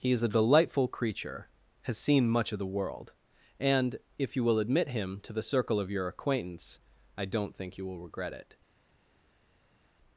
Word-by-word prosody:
He 125 - +2
is 120 -2 +2
a - - +5
delightful 125 +5 +5
creature; 115 -4 -5 0.3
has 125 - -3
seen 135 +1 +4
much 115 0 +2
of 105 - -3
the 100 - -4
world, 95 0 -5 0.5
and 130 -2 +2 0.2
if 135 0 -3
you 130 - +1
will 115 -1 +4
admit 110 +6 +2
him 100 -7 -4
to - - -12
the 110 0 -3
circle 120 -3 +1
of 100 -1 -4
your 95 -2 -1
acquaintance, 90 -5 -4 0.4
I 100 - -3
don't 100 +1 -3
think 95 -2 -9
you 95 - -7
will 95 -2 -7
regret 85 -1 -7
it. - - -16
110 Hz, 175 wpm, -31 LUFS, 100-125 Hz, 0.5 s, a